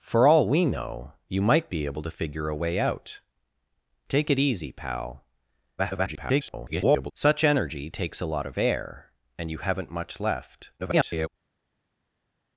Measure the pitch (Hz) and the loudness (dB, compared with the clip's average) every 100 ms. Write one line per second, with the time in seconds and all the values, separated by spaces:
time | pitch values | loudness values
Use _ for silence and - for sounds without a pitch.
0 | - 117 131 160 104 151 165 71 57 57 | 2 6 8 6 6 4 2 0 -4 -8
1 | 62 - _ 95 104 147 - 80 71 71 | -10 -16 _ 2 4 4 2 -2 -2 -2
2 | 78 - 80 76 78 76 82 87 127 - | -6 -4 -4 -2 -2 0 0 0 0 -2
3 | - - _ _ _ _ _ _ _ _ | -10 -16 _ _ _ _ _ _ _ _
4 | _ 135 147 131 143 98 73 - 67 60 | _ 0 2 2 2 0 -2 -6 -6 -4
5 | 58 62 _ _ _ _ _ - 98 - | -6 -10 _ _ _ _ _ -6 -4 -2
6 | 95 - - 143 - - 62 80 107 143 | -4 -4 -2 -2 -2 -10 -6 0 2 2
7 | 135 - 143 151 151 147 78 71 76 - | 0 2 2 4 2 2 0 -4 -8 -6
8 | 87 - 82 76 69 95 120 73 50 - | -4 -2 -2 -2 -4 -2 0 -2 -6 -14
9 | - _ _ - 82 80 95 92 78 85 | -20 _ _ -8 -6 -4 -2 -4 -4 -6
10 | 85 - 101 71 - - - _ 90 170 | -8 -4 -2 -2 -8 -20 -20 _ 0 0
11 | - 80 78 _ _ _ _ _ _ _ | 0 -2 -4 _ _ _ _ _ _ _
12 | _ _ _ _ _ | _ _ _ _ _